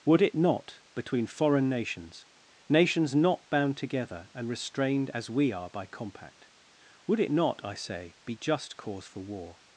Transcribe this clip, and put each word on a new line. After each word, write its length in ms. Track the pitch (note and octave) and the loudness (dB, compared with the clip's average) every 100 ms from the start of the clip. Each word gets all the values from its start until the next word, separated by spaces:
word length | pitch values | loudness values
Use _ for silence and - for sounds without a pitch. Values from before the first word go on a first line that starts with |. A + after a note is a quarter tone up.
Would 160 | - E3 | 6 6
it 140 | G3 | 6
not, 460 | - F3 A#2+ - - _ | 4 2 2 -4 -20 _
between 320 | - - B2+ A2+ | -12 -4 -2 -2
foreign 420 | - D3+ C#3+ C3 | 0 4 4 2
nations 560 | B2+ A2 - E2 - - _ _ - - | 0 -4 -8 -12 -18 -20 _ _ -20 2
nations 440 | D3+ F3 E3+ D3+ | 6 6 4 2
not 360 | C#3+ F3 F3 _ | 4 4 2 _
bound 260 | D3 C#3+ | 2 2
together 540 | C#3 B2+ C3+ A#2 F2 F#2+ | -2 -4 -4 -6 -10 -12
and 140 | C3 A#2 | -8 -6
restrained 640 | A#2+ - - C3+ C#3 C3+ | -6 -6 -2 0 0 -2
as 180 | A#2 A2 | -6 -4
we 220 | A#2 C#3+ | 0 0
are 200 | F#2+ F2+ | -2 -8
by 160 | G2+ F#2+ | -10 -12
compact 640 | - A2 - D2 _ - _ _ _ - - - | -10 -12 -12 -20 _ -20 _ _ _ -20 -12 -2
would 100 | A3 | 0
it 120 | F3 | 2
not, 320 | D3 D#3 - | 2 2 -2
I 100 | G2+ | -8
say, 420 | G2+ - F2+ F2 - - | -10 -10 -10 -10 -14 -12
be 100 | A2+ | -6
just 400 | - D3+ - - | -2 -4 -4 -12
cause 300 | - G2 - | -10 -12 -12
for 160 | G2+ | -14
war? 380 | F#2+ G2+ E2+ F2 _ | -10 -10 -12 -16 _